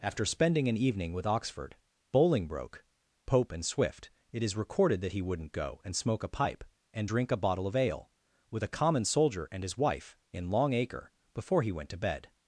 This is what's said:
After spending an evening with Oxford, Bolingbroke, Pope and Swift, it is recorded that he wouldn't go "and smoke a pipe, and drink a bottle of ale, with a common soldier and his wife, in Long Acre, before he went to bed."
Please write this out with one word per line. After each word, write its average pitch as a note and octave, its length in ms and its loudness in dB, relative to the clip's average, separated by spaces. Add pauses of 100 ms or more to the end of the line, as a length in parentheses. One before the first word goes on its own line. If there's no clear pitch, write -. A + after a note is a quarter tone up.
After G2+ 220 -2
spending D#3+ 420 2
an A2+ 100 2
evening G2+ 360 0
with F#2 140 -4
Oxford, G#2 480 -4 (360)
Bolingbroke, G2 720 2 (440)
Pope B2+ 240 4
and E2+ 120 -6
Swift, - 460 -2 (220)
it A#2 100 -4
is G#2 160 -2
recorded A2 440 2
that F#2 100 -4
he G2 100 -4
wouldn't F2 300 -4
go D2 340 -6
"and F#2 100 -6
smoke - 280 0
a F#2+ 40 -6
pipe, - 360 -2 (280)
and G#2+ 160 -4
drink A#2+ 280 0
a A#2 40 0
bottle F#2 300 0
of G2 80 -4
ale, B2 340 0 (400)
with A2 140 -4
a G2+ 60 -4
common D3+ 340 2
soldier G#2+ 480 2
and F#2+ 100 -6
his F2+ 160 -6
wife, A2 400 -2 (140)
in F2+ 180 -6
Long B2+ 240 2
Acre, A#2+ 380 -4 (220)
before D#3+ 300 2
he G#2+ 100 -2
went D2+ 160 -8
to - 80 -8
bed." E2+ 320 -2 (180)